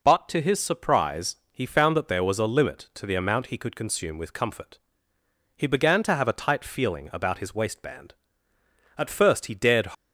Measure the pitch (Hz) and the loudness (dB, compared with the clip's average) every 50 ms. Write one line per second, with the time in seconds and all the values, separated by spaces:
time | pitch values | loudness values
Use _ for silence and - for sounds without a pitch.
0 | _ 143 165 - - - - 170 139 180 208 - - - 170 - - - 143 107 | _ 6 4 4 2 -4 -4 0 0 0 0 0 -2 -4 -6 -4 0 2 2 2
1 | 80 73 71 82 90 - - _ _ _ _ - 127 - - 151 151 156 160 156 | 2 0 -4 -6 -8 -8 -10 _ _ _ _ -10 -10 0 2 4 4 4 4 0
2 | - - - 90 92 95 98 107 110 110 117 147 147 90 71 - - _ _ - | 0 0 -2 0 0 0 0 0 0 0 2 2 2 2 0 -6 -20 _ _ -12
3 | - 98 95 92 92 98 107 123 127 - 131 - - 117 - - 110 107 - - | -4 -2 -2 0 0 0 0 -2 -2 -6 -10 -8 -8 -10 -8 -8 -6 -6 -6 -6
4 | 95 80 78 80 82 - _ - 123 107 - - - _ - _ _ _ _ _ | -6 -8 -8 -8 -10 -10 _ -6 -6 -6 -6 -10 -18 _ -20 _ _ _ _ _
5 | _ _ _ _ _ _ _ _ _ _ _ _ - 135 143 131 156 156 175 208 | _ _ _ _ _ _ _ _ _ _ _ _ -2 -2 0 2 4 2 2 2
6 | 220 - 180 143 131 117 - - - - 143 139 - - - - 131 104 85 73 | 2 0 0 0 0 -2 -2 -2 -2 -2 -2 -2 -4 -10 -6 -2 -2 -2 -2 -6
7 | 69 - - 82 90 92 90 - 101 92 - 107 110 107 - _ - - 127 131 | -10 -10 -8 -4 -4 -4 -4 -4 -8 -8 -4 -4 -4 -4 -6 _ -14 -16 -14 -14
8 | - - _ _ _ _ _ _ _ _ _ _ _ _ _ _ _ _ _ - | -18 -20 _ _ _ _ _ _ _ _ _ _ _ _ _ _ _ _ _ -8
9 | 151 - - - 208 202 139 - - - 110 98 - 120 120 117 107 101 - _ | -8 -8 2 4 6 6 6 2 -2 -10 -6 2 4 6 6 4 2 -2 -10 _
10 | _ _ | _ _